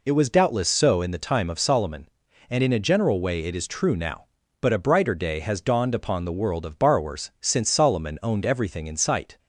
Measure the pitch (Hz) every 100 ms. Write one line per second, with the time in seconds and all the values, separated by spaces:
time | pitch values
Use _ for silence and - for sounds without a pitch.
0 | - 147 135 180 185 110 87 - 147 90
1 | 87 87 - 131 85 82 - 131 95 76
2 | 71 _ _ _ _ 123 131 117 101 196
3 | 185 95 92 85 82 87 - - 190 92
4 | 82 - _ _ _ _ 127 107 131 175
5 | 160 85 82 78 80 101 - 120 123 120
6 | - 92 87 87 107 82 82 78 139 123
7 | 76 71 - _ - 123 107 - 151 90
8 | 78 78 117 107 104 127 104 85 78 78
9 | - 117 - -